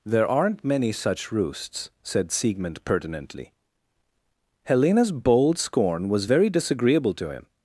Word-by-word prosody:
"There 110 +1 +2
aren't 190 +10 0
many 135 -5 0
such 110 - -4
roosts," - - -5
said 85 -4 -3
Siegmund 95 -8 -2
pertinently. 80 -4 -5 1.1
Helena's 185 - +3
bold 135 +4 +3
scorn 90 - -1
was 100 -1 0
very 130 - +4
disagreeable 145 - +1
to - - -8
him. - - -13
125 Hz, 125 wpm, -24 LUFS, 100-150 Hz, 1.1 s, very